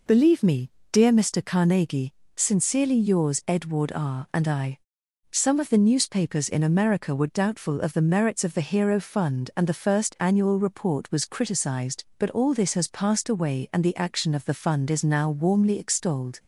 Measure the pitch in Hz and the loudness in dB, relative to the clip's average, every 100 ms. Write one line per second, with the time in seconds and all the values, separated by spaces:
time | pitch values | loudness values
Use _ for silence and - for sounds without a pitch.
0 | - 226 311 330 190 135 131 _ - 214 | 4 6 6 4 2 0 -4 _ 0 4
1 | 233 226 202 - - 180 175 185 165 139 | 6 6 2 -4 -2 2 4 2 0 -2
2 | 131 _ - - - 196 - 269 277 247 | -4 _ -18 -6 0 0 0 0 2 2
3 | 202 185 151 143 - 175 165 151 151 160 | 2 2 2 -2 -2 -2 -2 -2 -2 -4
4 | 143 131 147 165 156 143 135 135 _ _ | -4 -6 -4 -2 -2 -2 -4 -8 _ _
5 | _ _ _ - 269 294 294 214 208 262 | _ _ _ -2 0 0 2 4 4 2
6 | - 196 165 156 139 151 156 175 214 196 | 0 -2 -2 -2 -2 0 2 2 2 0
7 | - 139 151 - 202 220 - 143 165 165 | -2 -2 -2 0 -2 -2 -6 -2 -2 0
8 | 160 190 226 - 180 170 147 202 202 202 | 2 2 0 -2 -4 -4 -2 0 2 0
9 | - 214 165 131 127 - 175 165 208 202 | -2 -2 -2 -2 -4 -2 -2 0 0 0
10 | 214 - 180 202 196 196 196 - 196 139 | -2 -2 0 2 2 0 -2 -2 -2 -2
11 | - 156 - - 240 190 147 131 127 - | -2 -6 -4 -6 -4 -2 -4 -4 -6 -8
12 | - _ 202 226 269 240 180 180 165 - | -14 _ -4 0 0 0 0 -2 -4 -2
13 | 202 214 - 202 156 135 - 180 175 175 | -2 0 -2 -2 -2 -2 -2 0 0 -2
14 | 175 - 160 147 - 143 170 147 135 156 | -6 -2 -2 -2 -2 -2 -2 0 0 0
15 | 156 151 156 147 170 202 208 202 - - | 2 0 0 0 0 2 2 0 -4 -4
16 | 185 135 127 123 | -2 -2 -6 -10